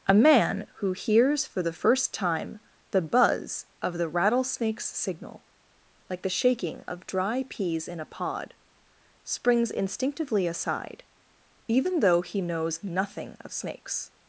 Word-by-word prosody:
A 195 - +7
man 275 +3 +6
who 195 -3 -1
hears 250 +9 +3
for 190 - -3
the 170 -1 -2
first 255 +10 +2
time 175 +2 -2 0.3
the 190 - +3
buzz 240 +10 +2 0.2
of 175 -1 -2
the 170 -1 0
rattlesnake's 220 +6 +1
signal, - - -5 0.6
like 185 -1 -6
the 190 - -1
shaking 225 - +1
of 180 0 -8
dry 200 +8 -1
peas 165 -5 -3
in 175 -2 -8
a 155 - -6
pod, - - -6 0.7
springs 235 -2 +2
instinctively 240 - -1
aside, 170 - -4 0.6
even 285 +9 +2
though 175 -5 +5
he 200 +2 -4
knows 165 -2 -2
nothing 195 +2 -4
of - - -15
snakes. - - -5
195 Hz, 140 wpm, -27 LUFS, 175-245 Hz, 0.7 s, A